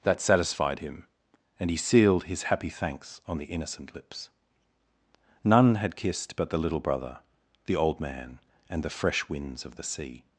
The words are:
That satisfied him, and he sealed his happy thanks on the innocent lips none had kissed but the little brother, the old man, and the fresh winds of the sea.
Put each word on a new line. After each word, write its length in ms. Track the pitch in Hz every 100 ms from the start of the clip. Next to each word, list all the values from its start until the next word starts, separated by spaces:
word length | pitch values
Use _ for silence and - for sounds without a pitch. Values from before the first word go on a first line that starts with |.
That 160 | - 90
satisfied 600 | - 95 82 - 71 67
him, 260 | 76 71 - _ _ _ _ _
and 100 | 87
he 80 | 82
sealed 460 | - 120 104 90
his 200 | 80 87
happy 260 | - 95 82
thanks 520 | - 85 67 - - -
on 100 | 82
the 80 |
innocent 480 | 73 82 73 - 67
lips 360 | - _ - - _ _ _ _ _ _ _ _ _ _ _
none 300 | 107 117 127
had 220 | 107 104
kissed 400 | - 95 85 -
but 160 | - 82
the 60 | 82
little 220 | 80 78
brother, 380 | 73 67 64 64 _ _ _ _
the 100 | -
old 240 | 87 80 76
man, 400 | 73 65 62 65 _ _ _
and 140 | 85
the 80 | 76
fresh 400 | - 90 - -
winds 340 | 73 71 65
of 120 | - -
the 60 |
sea. 400 | - - 69 62 _